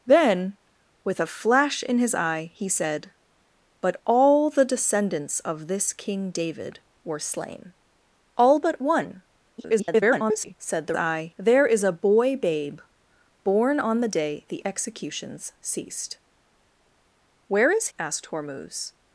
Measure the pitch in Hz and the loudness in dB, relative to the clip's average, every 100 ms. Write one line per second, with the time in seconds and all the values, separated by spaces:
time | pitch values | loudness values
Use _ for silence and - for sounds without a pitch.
0 | - 302 277 180 185 202 _ _ _ _ | 6 6 6 2 -2 -8 _ _ _ _
1 | 196 180 165 - 214 254 285 - - 240 | -6 -2 -4 -2 2 4 2 -2 -2 0
2 | 240 - 165 160 160 _ 190 - 160 151 | 0 0 -2 -4 -8 _ -4 -2 -2 -4
3 | 196 _ _ _ _ _ _ _ 185 - | -8 _ _ _ _ _ _ _ -4 -2
4 | - 240 277 294 302 294 262 247 - 208 | 0 4 6 6 4 2 2 0 0 0
5 | 202 165 147 - - 156 156 196 - - | 0 -2 -4 -6 -6 -8 -6 -4 -4 -6
6 | - 196 190 170 165 131 95 - _ _ | -8 -6 -6 -4 -6 -6 -12 -12 _ _
7 | - 151 - - - - 180 _ _ _ | -10 -8 -6 -8 -8 -14 -18 _ _ _
8 | _ _ _ - 247 294 330 311 262 320 | _ _ _ 4 6 6 2 0 0 0
9 | 143 185 _ _ _ - - 220 - 220 | -2 -12 _ _ _ -18 0 0 2 2
10 | 202 247 220 440 - - - 170 156 170 | 4 2 0 -2 -6 -12 -4 -4 -2 -2
11 | 165 160 160 - 202 254 285 226 196 170 | 0 -2 -6 -2 4 4 4 4 2 2
12 | 196 214 247 269 185 156 147 147 - _ | 4 4 4 0 -2 -2 -6 -10 -20 _
13 | _ _ _ _ - 196 247 294 226 226 | _ _ _ _ 0 2 2 0 0 0
14 | 233 170 151 147 _ - 196 196 - - | 0 0 -2 -6 _ -8 -6 -6 -10 -10
15 | 147 - - 147 - _ - - - - | -10 -10 -12 -14 -16 _ -10 -10 -10 -12
16 | - - _ _ _ _ _ _ _ _ | -12 -14 _ _ _ _ _ _ _ _
17 | _ _ _ _ _ 202 262 440 - - | _ _ _ _ _ 2 4 2 -2 -8
18 | 160 - - 160 147 135 - - - _ | -8 -8 -8 -8 -8 -12 -12 -12 -12 _
19 | _ | _